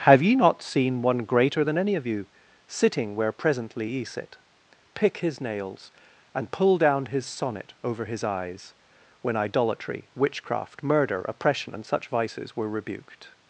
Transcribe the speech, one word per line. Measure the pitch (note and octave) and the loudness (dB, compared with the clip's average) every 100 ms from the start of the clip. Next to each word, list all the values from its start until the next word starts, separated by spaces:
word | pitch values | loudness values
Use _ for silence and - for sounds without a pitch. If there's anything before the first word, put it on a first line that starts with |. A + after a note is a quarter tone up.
'Have | - C3+ | 10 8
ye | F3+ | 8
not | C4 F3 - | 6 4 2
seen | - C#3+ C3 B2+ | -4 0 0 2
one | B2 B2 | 0 0
greater | A2+ B2 C3+ D#3+ | 2 2 4 2
than | D3 D#3 | 0 0
any | G3+ | 0
of | F#3 A#2+ | -2 -2
you | G#2+ F#2+ _ _ _ _ | -6 -6 _ _ _ _
sitting | - A3+ - A2 G#2 | 0 0 2 -4 -2
where | A2 | -2
presently | - D#3+ B2+ A2+ - | 2 0 0 -4 -6
ye | A2 C3 | -6 -6
sit, | A2+ - - - _ _ _ _ _ | -6 -10 -12 -20 _ _ _ _ _
pick | - G#3 - | 0 0 2
his | E3+ C3+ | -4 -4
nails, | B2+ G#2 F#2+ G#2 - _ - _ _ C#3+ | -6 -4 -6 -10 -20 _ -20 _ _ -8
and | A#2 | -6
pull | - F#3+ F#3 | 0 2 6
down | D#3 C#3 B2 | 4 2 -2
his | C3+ B2 | -4 -4
sonnet | - C#3 G#2 - _ | -6 -6 -6 -12 _
over | B2 A2+ G#2 | -6 -4 -6
his | A2+ | -4
eyes, | A2 F#2+ F2+ F#2 - _ _ _ _ _ | -4 -4 -6 -10 -16 _ _ _ _ _
when | B2 A2+ | -2 0
idolatry, | G#2 C3 A#2 G#2 - - - | 0 2 0 -2 -6 -10 -10
witchcraft, | C3 C#3 - - A2 G2+ - | -2 -2 -2 -6 -6 -6 -8
murder, | C#3 D3+ C3+ F#2+ - | 0 2 2 -2 -4
oppression, | - D3+ C3 - | 0 0 0 -8
and | G#2 - | -12 -4
such | C#3+ - | -6 -2
vices | A#2+ A2+ - - | -4 -4 -6 -10
were | - G#2+ | -6 -4
rebuked? | G#2+ G#2 G2+ - - - _ | -4 -6 -12 -12 -20 -20 _